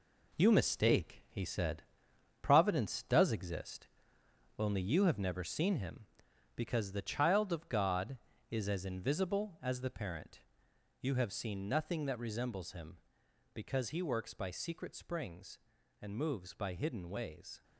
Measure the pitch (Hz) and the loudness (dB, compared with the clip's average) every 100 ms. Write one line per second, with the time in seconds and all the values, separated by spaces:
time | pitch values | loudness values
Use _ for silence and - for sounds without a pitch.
0 | _ _ _ - 202 190 - - 110 135 | _ _ _ 4 8 8 4 2 6 6
1 | - - - - 90 - 85 78 - _ | 2 -14 -10 -6 -4 0 0 -2 -10 _
2 | _ _ _ _ - 143 185 165 104 - | _ _ _ _ 6 6 6 2 -2 -4
3 | - 127 175 107 87 82 - - - _ | 2 4 4 2 -2 -6 -6 -14 -18 _
4 | _ _ _ _ _ - 107 98 92 156 | _ _ _ _ _ -2 0 2 2 4
5 | 196 104 95 90 87 - 180 160 92 87 | 4 4 0 -2 -4 0 0 0 -2 -8
6 | 110 - _ _ _ - 117 120 101 101 | -18 -20 _ _ _ -6 0 0 0 -4
7 | - - 151 202 208 165 - 110 98 90 | -4 0 4 4 2 -4 -2 0 2 0
8 | 104 131 _ _ _ 113 101 101 95 92 | -2 -8 _ _ _ -4 0 -2 -2 -2
9 | 98 151 185 196 208 165 131 127 127 - | -2 0 0 0 -2 -6 -4 -2 -4 -4
10 | 101 82 - - _ _ _ _ _ _ | -4 -4 -8 -20 _ _ _ _ _ _
11 | 131 127 113 - 113 98 98 143 - 165 | -2 0 0 -2 -4 -4 0 -2 0 -2
12 | 143 117 117 107 127 98 87 87 80 85 | -2 -4 -4 -2 -4 -4 -8 -10 -10 -14
13 | _ _ _ _ _ - 104 135 120 160 | _ _ _ _ _ -12 -4 -2 -2 -4
14 | 170 113 - - 95 - - 170 175 - | -2 -2 -4 -6 -6 -4 -8 -6 -10 -12
15 | - 170 110 85 - - _ _ _ _ | -8 -6 -6 -8 -16 -20 _ _ _ _
16 | 101 104 156 110 90 - 98 90 151 110 | -6 -2 -2 -2 -6 -6 -6 -2 -4 -4
17 | 87 107 101 78 - - _ | -4 -4 -4 -8 -14 -16 _